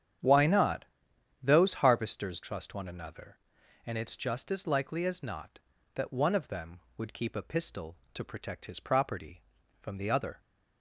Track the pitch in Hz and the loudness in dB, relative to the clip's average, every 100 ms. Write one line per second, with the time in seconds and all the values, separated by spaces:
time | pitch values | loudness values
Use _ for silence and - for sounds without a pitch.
0 | _ _ 127 139 151 202 123 82 - _ | _ _ 6 6 6 4 2 0 -10 _
1 | _ _ _ _ 123 151 190 - 135 117 | _ _ _ _ 4 6 6 6 6 6
2 | 110 - 98 85 - 98 - 101 92 87 | 0 -4 -6 -6 -8 -8 -6 -8 -8 -10
3 | 80 - - - _ _ _ _ - 113 | -12 -12 -18 -20 _ _ _ _ -6 -4
4 | 117 - 127 123 - 190 - 139 131 160 | -4 -4 -2 -4 -4 -4 0 0 0 -2
5 | 180 175 123 82 - - _ _ _ - | -2 -4 -6 -8 -10 -20 _ _ _ -6
6 | - 127 151 202 - 90 82 90 _ - | -4 0 2 0 -2 -8 -8 -14 _ -10
7 | 107 - 113 - - 165 - - 82 87 | -8 -4 -4 -4 -2 -2 -2 -6 -10 -12
8 | _ - 110 107 - 90 - - - 131 | _ -10 -10 -8 -10 -10 -10 -10 0 2
9 | - 90 82 90 _ _ _ _ - 98 | 2 -6 -8 -16 _ _ _ _ -10 -4
10 | 101 131 90 - _ _ _ _ | 0 0 -2 -10 _ _ _ _